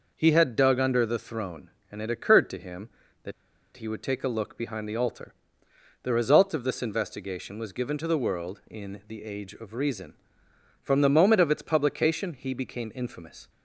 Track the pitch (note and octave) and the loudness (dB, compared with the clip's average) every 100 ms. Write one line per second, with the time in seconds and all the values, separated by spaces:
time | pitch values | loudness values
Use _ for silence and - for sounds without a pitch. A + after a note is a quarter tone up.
0 | _ _ D#3 D#3 D3+ A2 C3+ B2+ C3 B2+ | _ _ 4 4 2 4 4 4 2 2
1 | A2+ A#2 - A2+ G2 E2 - _ _ G#2 | 0 -2 -4 -6 -6 -8 -16 _ _ -8
2 | A2 A2+ - G#3+ B2+ F#2 F#2 F2+ A2 _ | -6 -6 4 4 4 -8 -8 -10 -12 _
3 | _ _ - - _ _ _ - A2+ A2 | _ _ -14 -14 _ _ _ -10 -8 -6
4 | - C3 C3 A2 G#2+ - A2 G#2+ G#2+ A2 | -4 -2 -2 -2 -4 -6 -8 -6 -4 -2
5 | B2 - - _ _ _ _ _ _ _ | -2 -4 -18 _ _ _ _ _ _ _
6 | B2+ A#2+ A2+ D3+ G3 D3 A#2+ - A#2+ G#2+ | -2 0 6 6 6 0 -2 -4 -4 -2
7 | G#2 A#2 F#2+ F#2 - G#2+ A2 A2 B2 D3 | -4 -6 -6 -8 -8 -8 -8 -4 -4 -4
8 | D#3+ D#3+ A#2 F2 F2 G2+ _ A2 G2+ G2 | -2 0 0 -2 -4 -8 _ -10 -10 -10
9 | G#2 A2 G#2+ G#2 G2 - G2+ A2+ D3 G2+ | -12 -12 -8 -10 -10 -12 -10 -2 -2 -2
10 | D#2+ - _ _ _ _ _ _ - C#3 | -10 -16 _ _ _ _ _ _ 0 4
11 | C#3 D3 G3 G#3+ D3+ D3+ - D#3 C#3+ - | 6 6 6 4 4 0 0 2 2 2
12 | D#3+ D#3 F3+ C#3+ C#3 B2+ C3 B2 A2+ - | 0 0 -6 -6 -6 -6 -6 -6 -8 -6
13 | B2 - E2 - - _ | -8 -8 -16 -18 -20 _